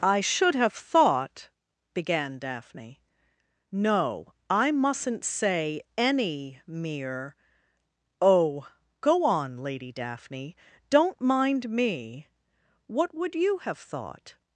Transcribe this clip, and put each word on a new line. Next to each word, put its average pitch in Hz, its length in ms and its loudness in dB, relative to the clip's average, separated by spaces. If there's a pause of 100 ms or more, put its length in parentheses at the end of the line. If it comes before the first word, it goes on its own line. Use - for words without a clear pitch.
"I 196 180 2
should 349 340 2
have 247 180 2
thought" 160 760 2 (440)
began 143 460 -4
Daphne; 123 600 -10 (720)
"no, 185 640 0 (160)
I 220 220 4
mustn't 269 520 0
say 160 580 -2 (140)
any 170 720 -2
mere." 139 680 -8 (840)
"Oh, 165 480 4 (320)
go 339 240 4
on, 143 360 0
Lady 131 320 -6
Daphne, 131 640 -10 (340)
don't 330 320 4
mind 262 480 0
me! 151 580 -4 (600)
What 285 260 -2
would 339 220 -6
you 370 240 0
have - 180 -6
thought?" - 580 -12 (200)